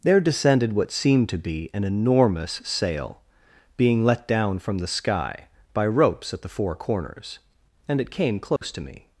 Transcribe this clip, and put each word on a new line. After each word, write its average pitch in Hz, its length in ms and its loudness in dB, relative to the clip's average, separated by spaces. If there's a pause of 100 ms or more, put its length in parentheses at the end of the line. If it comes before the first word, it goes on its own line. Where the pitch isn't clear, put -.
There 190 160 6
descended 139 540 2
what 104 180 0
seemed 135 380 2
to 92 80 -4
be 80 360 -6
an 101 100 -2
enormous 104 800 2
sail, 78 580 -4 (560)
being 117 260 4
let 117 240 2
down 107 320 0
from 98 200 -4
the 87 80 -4
sky - 600 -4 (260)
by 107 120 0
ropes 110 480 0
at 104 80 -10
the 95 80 -12
four 92 260 -4
corners, - 640 -8 (480)
and 143 140 -2
it 120 80 -6
came 120 300 -2
close - 320 -4
to - 100 -10
me. 65 260 -16 (120)